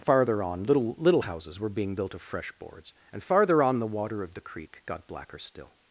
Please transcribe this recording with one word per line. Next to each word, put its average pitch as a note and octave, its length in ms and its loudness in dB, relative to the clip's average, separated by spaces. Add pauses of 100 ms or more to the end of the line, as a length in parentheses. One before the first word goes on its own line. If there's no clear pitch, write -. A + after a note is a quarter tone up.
Farther A#2+ 380 4
on F2+ 220 -4
little A#2+ 340 2
little D#3+ 260 4
houses E2+ 380 -10
were G#2+ 100 -4
being G2 280 -2
built F#2+ 180 -4
of F#2 80 -12
fresh - 380 -10
boards, - 340 -16 (180)
and G#2 120 -12
farther F3+ 400 4
on C3 160 4
the A2+ 80 -2
water G#2+ 360 -4
of F2 120 -10
the F#2 80 -12
creek - 420 -16
got D#2+ 220 -8
blacker D2 320 -14
still. - 380 -16 (140)